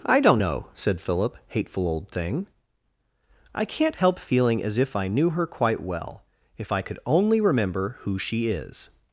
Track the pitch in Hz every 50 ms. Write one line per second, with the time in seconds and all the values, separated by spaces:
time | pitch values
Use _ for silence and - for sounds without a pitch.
0 | - - 247 285 269 214 139 110 101 85 73 60 - - - - - 107 95 87
1 | - - 90 87 101 123 - - _ _ - 120 95 - - 98 92 85 80 80
2 | - - - 90 85 85 107 165 202 _ _ _ _ _ _ _ _ _ _ _
3 | _ _ _ _ _ _ _ _ _ _ - - 220 - - - 311 311 311 -
4 | 190 185 180 - - - 127 123 127 117 113 110 - 107 104 113 135 - - 101
5 | 95 95 101 127 160 175 156 175 170 - - - 123 113 110 - - 90 87 82
6 | - - - - _ _ _ _ _ _ _ - 107 - 101 95 95 - 92 -
7 | _ 120 139 175 208 214 220 220 208 196 143 120 104 92 87 95 95 104 127 -
8 | - 101 98 95 - - 113 113 113 113 98 80 58 50 - - - - _ _
9 | _ _